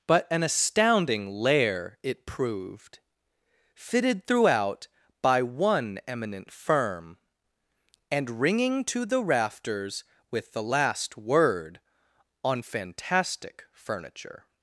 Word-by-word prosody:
But 165 +2 +5
an 165 0 +1
astounding 175 - +3
lair 105 -3 +2
it 130 -2 -5
proved, 110 -8 -7 0.8
fitted 245 -5 0
throughout 225 - +3 0.3
by 130 -1 +5
one 125 - 0
eminent 110 -6 -8
firm, 85 -2 -1 0.9
and 130 -5 -3
ringing 250 - +2
to 245 +1 -2
the 255 0 0
rafters 105 - -2 0.3
with - - -5
the 110 - -4
last 135 +4 0
word 110 - +2 0.6
on 130 -1 0
fantastic 180 - -3
furniture. - - -10
130 Hz, 100 wpm, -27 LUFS, -, 0.9 s, But